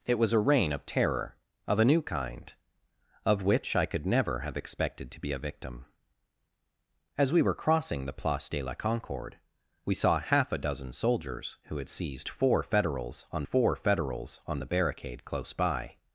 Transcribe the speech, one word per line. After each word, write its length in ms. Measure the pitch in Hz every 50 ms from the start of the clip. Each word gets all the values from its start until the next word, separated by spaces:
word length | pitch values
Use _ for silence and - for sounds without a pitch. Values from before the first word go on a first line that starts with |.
| _
It 120 | - 123
was 160 | 107 233 - 117
a 60 | 110
reign 340 | 104 131 147 127 90 76 73
of 120 | 73 _
terror 500 | - - 131 113 80 65 60 52 - - _ _ _ _ _ _
of 120 | - 107 101
a 60 | 110
new 160 | 123 156 170
kind, 500 | 151 - 90 71 65 60 58 - - - - _ _ _ _ _ _ _ _ _ _ _ _ _ _
of 200 | 104 107 98 98
which 320 | 95 107 131 - - -
I 100 | 95 85
could 200 | - - 80 73
never 340 | 92 110 131 127 - 64 60
have 180 | 67 73 67
expected 540 | 71 - - - - 80 71 _ - 69 64
to 100 | - -
be 100 | - 73
a 80 | 69 65
victim. 460 | 67 76 - _ - 69 62 60 64 _ _ _ _ _ _ _ _ _ _ _ _ _ _ _ _ _ _ _ _ _ _ _ _ _ _ -
As 120 | 143 131
we 120 | 156 175 135
were 100 | 98 85
crossing 540 | - - 160 160 160 127 - 78 69 67
the 60 | 69 -
Place 360 | - - 82 73 69 - -
de 120 | - 73
la 120 | 67 64 60
Concorde 640 | - - 113 117 117 - - 65 64 57 - - _ _ _ _ _ _ _ _ _ _
we 120 | 101 98
saw 240 | - - 95 82 78
half 320 | - - 139 147 131 -
a 80 | 87 73
dozen 340 | 71 76 69 69 67 64 62
soldiers 640 | - - 117 123 98 71 69 62 58 - - - _ _
who 120 | - 78
had 120 | 73 67 -
seized 400 | - - 90 73 67 65 - -
four 320 | - - 131 131 117 82
Federals 640 | 76 - - 104 92 82 71 64 60 60 - - - _
on 140 | - 82
four 340 | 71 - - 131 120 98 71
Federals 640 | - - 101 101 87 78 67 62 58 60 - - - _
on 140 | - 80 69
the 60 | 65
barricade 600 | 65 87 92 90 73 69 - - 65 60 58 _
close 260 | - - 69 65 -
by. 460 | - - 90 87 73 62 58 55 - _ _ _